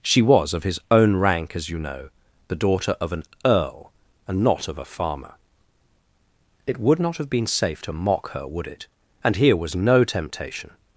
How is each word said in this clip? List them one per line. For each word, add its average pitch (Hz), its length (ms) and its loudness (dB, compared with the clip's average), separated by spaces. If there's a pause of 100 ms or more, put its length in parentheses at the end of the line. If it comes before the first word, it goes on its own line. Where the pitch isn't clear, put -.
She - 200 2
was 104 320 4
of 85 100 -4
his 92 160 -4 (100)
own 110 260 6
rank 90 400 0
as 80 140 -8
you 85 80 -6
know 67 320 -10 (380)
the 90 80 -6
daughter 98 440 0
of 82 120 -4
an 80 120 -6 (220)
earl, 87 460 0 (360)
and 95 140 -2
not 110 260 0
of 73 100 -10
a 69 80 -10
farmer. 78 500 -8 (1300)
It 131 140 -4
would 143 200 4
not 170 180 -2
have 143 120 -8
been 117 160 0
safe - 380 -2
to - 120 -10
mock 92 380 -2
her, 69 160 -10
would 78 200 -8
it? - 200 -16 (360)
And 110 120 2
here 117 200 4
was 82 200 -6
no 123 280 4
temptation. - 680 -6 (240)